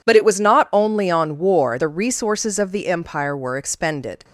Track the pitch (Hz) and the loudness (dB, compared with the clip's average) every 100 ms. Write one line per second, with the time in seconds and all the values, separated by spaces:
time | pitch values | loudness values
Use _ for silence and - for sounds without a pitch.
0 | - 220 208 190 208 262 311 208 214 214 | 6 4 4 2 4 4 4 2 2 0
1 | 190 170 156 151 185 180 127 120 160 156 | 0 0 0 -2 2 2 2 0 -4 -2
2 | 233 233 220 208 226 196 196 202 - 170 | -4 -2 -4 -2 -4 -2 -4 -4 -4 -4
3 | 165 156 143 143 127 131 - - 165 147 | -4 -6 -4 -4 -6 -6 -8 -6 -4 -4
4 | 123 - - | -8 -12 -18